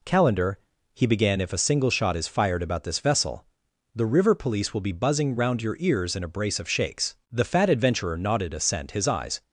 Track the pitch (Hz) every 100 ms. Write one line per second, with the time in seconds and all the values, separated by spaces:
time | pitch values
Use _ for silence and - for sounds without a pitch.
0 | - 185 156 95 90 98 _ _ _ -
1 | 120 107 107 98 92 - - 147 131 -
2 | 104 82 - - 101 90 82 85 - -
3 | 139 147 - 58 _ _ _ _ _ 113
4 | 113 143 202 220 131 107 101 110 98 87
5 | 127 151 143 120 120 120 110 - 180 110
6 | 87 98 87 98 104 - 85 - 101 -
7 | - - _ 120 120 175 196 131 127 117
8 | 90 82 101 110 90 76 - 82 69 104
9 | 101 92 60 - _